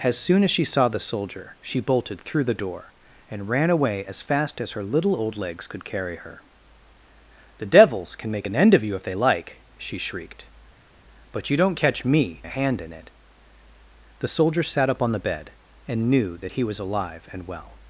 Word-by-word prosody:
As 125 -2 +2
soon 180 +11 +4
as 195 - +3
she 170 -2 +3
saw 135 -2 +4
the 110 -3 -4
soldier 100 -5 -6
she 130 - -4
bolted 125 -2 -2
through 155 -3 -2
the 120 -2 0
door, 95 -3 -9 0.4
and 100 -1 -10
ran 140 +8 +2
away 135 - +1
as 95 0 -5
fast 145 0 -1
as - - -4
her 105 - -7
little 160 - +1
old 110 -5 -4
legs 90 -5 -7
could - - -13
carry 95 -4 -6
her. - - -17 1.2
"The - - -8
devils - - +7
can 110 - -8
make 105 -1 -5
an 100 - -5
end 200 +7 +7
of 195 - +8
you 105 -2 -4
if 95 - -8
they 95 - -6
like," 95 - 0
she - - -8
shrieked, - - -7 0.8
"but - - -6
you 140 - +3
don't 180 +1 +3
catch 145 -5 +1
me 130 - +1
a - - -13
hand 135 -5 -2
in 80 0 -13
it." 80 - -18 1.1
The - - 0
soldier 165 +1 +3
sat 140 -3 +1
up 130 0 -1
on 120 - +1
the 105 -4 -4
bed - - -5 0.4
and 115 0 -2
knew 120 -10 +2
that 95 0 -10
he 125 - -2
was 105 -3 -4
alive 95 -4 -6
and 90 -2 -12
well. 85 -4 -13
120 Hz, 210 wpm, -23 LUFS, 100-145 Hz, 1.2 s, of